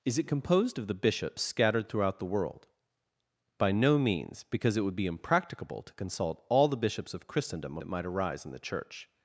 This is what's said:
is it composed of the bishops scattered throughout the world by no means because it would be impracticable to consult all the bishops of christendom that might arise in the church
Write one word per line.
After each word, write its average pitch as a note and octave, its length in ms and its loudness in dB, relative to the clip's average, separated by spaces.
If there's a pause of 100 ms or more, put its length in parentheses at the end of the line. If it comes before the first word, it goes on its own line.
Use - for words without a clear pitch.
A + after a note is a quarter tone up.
is B2 140 0
it D#3 100 0
composed F3 520 2
of G#2+ 80 -6
the G2+ 80 -2
bishops - 480 0
scattered A2 440 2
throughout G2 300 0
the F#2+ 80 -6
world F#2 400 -4 (920)
by G2+ 120 4
no C3+ 280 6
means F#2 460 0
because A2+ 300 0
it A2 60 2
would G2 140 -2
be F#2+ 100 -2
impracticable - 800 -2
to - 100 -20
consult F2+ 560 -4
all C3+ 180 6
the C#3 100 -2
bishops A2 360 -4
of - 140 -12
christendom D2+ 500 -6
that - 100 -10
might F2 180 -4
arise F2+ 380 -4
in D2 80 -12
the C2 80 -12
church - 500 -10 (160)